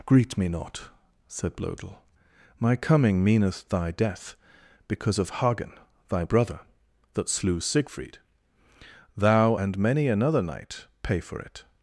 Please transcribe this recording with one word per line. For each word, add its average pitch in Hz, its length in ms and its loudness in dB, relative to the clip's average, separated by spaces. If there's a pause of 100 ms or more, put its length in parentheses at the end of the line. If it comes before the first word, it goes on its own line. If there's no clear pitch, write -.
"Greet 127 320 4
me 95 100 0
not," - 420 -8 (380)
said - 280 -6
Blœdel. 90 420 -10 (600)
"My 120 160 2
coming 120 480 4
meaneth 104 460 2
thy 85 220 -2
death, 104 440 -6 (520)
because 104 320 -2
of 92 100 -2
Hagen, - 440 -4 (360)
thy 87 140 -2
brother, 85 400 0 (540)
that 101 140 -4
slew 87 320 -2
Siegfried. - 600 -4 (960)
Thou 110 400 4
and 98 240 -2
many 135 300 0
another 123 340 2
knight - 440 -10 (160)
pay 90 180 -2
for - 200 -12
it." - 240 -18 (180)